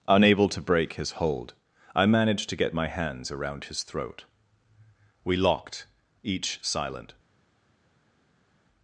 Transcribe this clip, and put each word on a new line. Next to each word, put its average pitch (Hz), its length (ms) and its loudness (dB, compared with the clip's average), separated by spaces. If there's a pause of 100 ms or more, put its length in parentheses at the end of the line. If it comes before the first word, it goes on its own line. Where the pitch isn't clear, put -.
Unable 101 420 6
to - 120 -8
break 82 320 0
his 76 180 -8
hold, 69 420 -4 (400)
I 95 120 4
managed 110 440 2
to 92 60 -8
get 80 180 -2
my 80 140 -4
hands 73 440 -8
around 71 340 -8
his - 180 -12
throat. - 420 -10 (1000)
We 92 120 0
locked, 90 500 0 (380)
each 95 400 -6
silent. 67 500 -6 (1700)